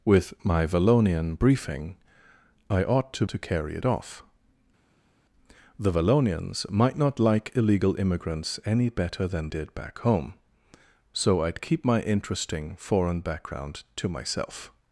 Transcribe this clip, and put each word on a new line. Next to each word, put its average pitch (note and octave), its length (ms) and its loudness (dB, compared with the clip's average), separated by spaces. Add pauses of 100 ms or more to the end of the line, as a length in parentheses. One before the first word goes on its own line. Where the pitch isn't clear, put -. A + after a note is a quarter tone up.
With G2 300 6 (100)
my E2 220 2
Vallonian F2 720 2
briefing F2+ 600 0 (720)
I F#2 140 2
ought B2+ 300 0
to A2 140 0
to G2+ 120 -6
carry D#2 380 -4
it E2 100 -8
off. - 380 -4 (1600)
The G2+ 120 2
Vallonians F2+ 760 0
might A2+ 260 2
not C#3+ 240 0
like A2 360 2
illegal G2+ 440 2
immigrants F2 640 -4
any A#2+ 240 0
better F#2 380 -4
than D#2+ 220 -4
did D#2 280 -8
back - 240 -12
home, G#2 360 0 (760)
so F#2 300 2
I'd E2+ 180 -4
keep - 260 -2
my A#2 180 2
interesting F2+ 760 -4
foreign F2 460 0
background D2 640 -10 (120)
to - 120 -4
myself. - 640 -8 (200)